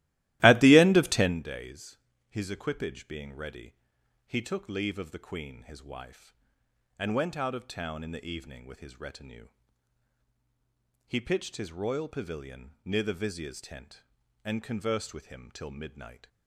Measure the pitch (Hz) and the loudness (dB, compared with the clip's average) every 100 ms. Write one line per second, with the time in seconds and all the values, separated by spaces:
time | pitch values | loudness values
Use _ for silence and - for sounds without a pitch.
0 | _ _ _ _ 113 120 135 151 180 185 | _ _ _ _ 10 12 12 12 12 6
1 | - - 92 85 73 62 64 71 - - | 4 2 2 2 -6 -10 -12 -16 -20 -20
2 | _ _ _ 110 95 98 - 143 92 64 | _ _ _ -8 -6 -6 -6 -6 -8 -10
3 | - 76 71 67 76 62 58 _ _ _ | -12 -12 -12 -12 -12 -12 -20 _ _ _
4 | _ _ _ 123 117 190 - 95 101 98 | _ _ _ -6 -4 -8 -6 -4 -2 -4
5 | 82 87 - 90 71 62 62 73 69 65 | -10 -12 -10 -10 -10 -14 -18 -18 -14 -14
6 | 64 - - _ _ _ _ _ _ - | -16 -20 -20 _ _ _ _ _ _ -8
7 | 101 113 170 165 131 127 - - 82 78 | -2 -2 -2 -4 -6 -6 -10 -10 -8 -8
8 | 80 82 82 82 71 64 62 67 69 62 | -8 -10 -8 -10 -12 -18 -18 -16 -16 -14
9 | 73 - 67 58 57 _ _ _ _ _ | -14 -14 -18 -18 -20 _ _ _ _ _
10 | _ _ _ _ _ _ _ _ _ _ | _ _ _ _ _ _ _ _ _ _
11 | _ 123 120 185 - - 92 82 104 139 | _ -6 -2 -4 -4 -10 -10 -6 -4 -4
12 | 156 143 87 80 67 64 64 - 92 104 | -6 -8 -8 -10 -10 -16 -20 -16 -2 -2
13 | 107 87 107 87 73 64 - 71 - - | 0 -4 -6 -6 -10 -12 -16 -16 -18 -20
14 | _ _ _ _ 107 110 110 110 113 110 | _ _ _ _ -6 -6 -4 -4 -2 -2
15 | - 76 - 65 60 - 76 69 76 71 | -4 -14 -16 -18 -18 -12 -12 -10 -12 -12
16 | 62 60 - _ | -18 -18 -20 _